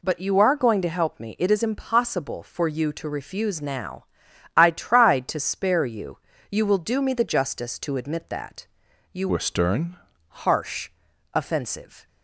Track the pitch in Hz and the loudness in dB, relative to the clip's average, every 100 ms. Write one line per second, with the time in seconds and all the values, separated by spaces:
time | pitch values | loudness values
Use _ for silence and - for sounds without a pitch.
0 | 185 180 190 196 226 285 247 208 175 175 | -2 -2 0 4 4 4 2 2 0 0
1 | 165 - 113 - 185 208 220 208 - 233 | -2 -2 -12 -2 2 2 0 -4 0 0
2 | 247 185 135 92 - - 165 151 156 147 | 2 -6 -6 -10 -10 -2 -2 0 -2 -2
3 | 151 147 - 196 220 165 147 131 87 64 | -6 -8 -6 -4 -4 -4 -6 -6 -6 -12
4 | _ _ _ _ - - 170 165 - 240 | _ _ _ _ -2 4 4 4 2 6
5 | 226 135 127 151 - - 190 180 131 110 | 6 4 -2 -6 -6 -4 0 0 0 -4
6 | 71 - _ _ _ 202 208 196 160 262 | -10 -12 _ _ _ -2 2 0 0 0
7 | 269 247 202 147 135 - 120 - - 135 | 0 0 2 2 0 -4 -8 -6 -4 -4
8 | 127 160 - 78 55 - - _ _ _ | -4 -6 -6 -8 -8 -16 -20 _ _ _
9 | _ 180 190 87 - - 87 107 170 180 | _ -6 -2 -2 -2 0 2 2 -2 -8
10 | _ _ _ - 190 143 - - - _ | _ _ _ -4 0 0 -2 -10 -12 _
11 | _ _ _ 156 - 156 123 78 82 - | _ _ _ -6 -2 -4 -4 -10 -14 -20
12 | _ _ | _ _